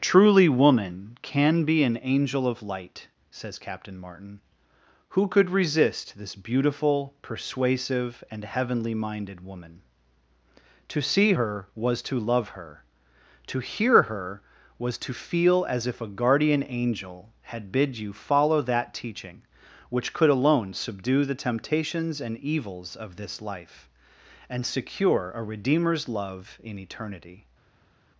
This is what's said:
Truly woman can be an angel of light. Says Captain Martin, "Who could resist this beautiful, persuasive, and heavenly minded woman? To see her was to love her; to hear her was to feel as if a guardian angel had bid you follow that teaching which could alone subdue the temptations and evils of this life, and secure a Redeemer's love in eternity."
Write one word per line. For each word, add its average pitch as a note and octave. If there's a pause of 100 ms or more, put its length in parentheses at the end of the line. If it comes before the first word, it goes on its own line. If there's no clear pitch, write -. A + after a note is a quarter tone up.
Truly G3
woman A#2
can D#3
be D#3
an A#2+
angel C3
of A#2
light. F#2+ (220)
Says -
Captain F#2+
Martin, F#2 (720)
"Who G3
could F#3
resist D#3
this G2+
beautiful, C#3
persuasive, B2+
and G#2+
heavenly A#2+
minded G#2
woman? F2+ (1040)
To D3
see G3+
her G#2+
was A#2+
to C3
love A2+
her; D#2+ (600)
to -
hear G#3+
her G2 (380)
was A#2+
to -
feel F3
as A#2+
if B2
a A2+
guardian C#3
angel G#2+ (120)
had G2+
bid C3
you G#2
follow D3
that A#2+
teaching G2+ (460)
which B2
could D#3+
alone C3
subdue A#2+
the C3+
temptations D#3
and A2+
evils B2
of G2
this G2+
life, F#2+ (600)
and B2
secure B2+
a A#2
Redeemer's C#3
love G2
in G#2
eternity." F#2+ (720)